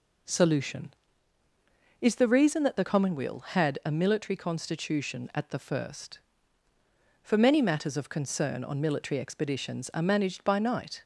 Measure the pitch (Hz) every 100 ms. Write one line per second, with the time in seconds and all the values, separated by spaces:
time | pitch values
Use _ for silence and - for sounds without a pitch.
0 | _ _ - - 175 151 - - - _
1 | _ _ _ _ _ _ _ _ _ _
2 | 240 - 247 247 294 320 285 - 180 202
3 | 190 151 127 127 - 185 151 135 160 151
4 | 190 214 - 190 180 165 - 160 - 151
5 | 131 123 123 151 - 139 - 131 113 -
6 | - - _ _ _ _ _ _ _ _
7 | _ _ - 214 240 302 220 151 160 139
8 | - 165 131 - 143 127 127 143 156 143
9 | - 139 - - 143 135 - 120 131 156
10 | 175 208 190 180 - 196 226 196 - -